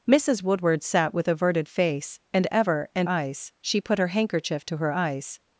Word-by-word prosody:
Missus 275 -3 +5
Woodward 180 -4 +1
sat 165 -1 +2
with 170 -1 -2
averted 170 -2 +1
face, 155 -5 -1
and 185 -2 +3
ever 175 -9 +1
and 180 -1 +1
eyes 160 -6 -3
she 210 -2 +1
put 210 0 0
her 180 -1 +2
handkerchief 170 -7 -1
to 165 - -4
her 155 -1 -1
eyes. 145 -6 -3
175 Hz, 180 wpm, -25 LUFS, 155-190 Hz, -, Missus